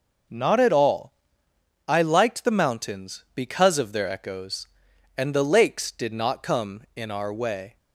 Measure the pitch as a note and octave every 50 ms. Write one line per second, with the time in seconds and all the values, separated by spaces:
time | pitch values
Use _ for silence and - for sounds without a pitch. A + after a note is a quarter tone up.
0 | _ _ _ _ _ _ A2+ A#2+ B2+ D3+ G#3 A#3 B3+ A#3 E3+ C#3+ C#3+ C3+ G2 -
1 | - - _ _ _ _ _ _ _ _ _ _ _ _ _ _ _ - D3 E3+
2 | E3+ D#3+ D#3 F3 A3 A#3+ - - _ A#3+ A3 G3+ E3+ C3+ A#2 A2+ - - G2+ F#2+
3 | F#2+ F#2+ - - _ _ _ C3+ B2+ _ - - F#3 F#3+ E3 D3 B2 G2+ G#2 G#2+
4 | G2 F2+ F#2+ F#2+ - G#2 F#2+ F#2+ F#2 F#2+ - - - _ _ _ _ _ _ _
5 | _ _ _ - C3 D3 C#3+ C#3+ C#3 C#3+ E3+ A3+ G#3+ C#3 - - - - _ -
6 | B2 A2 A2 A2+ A2+ B2 C3+ - - - D#3+ B2 A2 G2+ G2 G#2+ C3 _ _ B2+
7 | A2+ G#2+ G#2 G2+ G#2 G#2 G#2 A2 A#2+ A#2 G#2 F#2+ F#2+ G#2 _ _ _ _